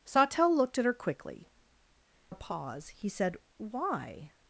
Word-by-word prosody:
Sawtell 295 +5 +6
looked 260 -4 +3
at 250 - +3
her 245 - +5
quickly. 245 - -7 0.8
A - - -14
pause, - - -9
he 205 -2 -6
said, 185 -2 -1 0.2
"Why?" 255 - -5
255 Hz, 135 wpm, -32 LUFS, 220-280 Hz, 0.8 s, Sawtell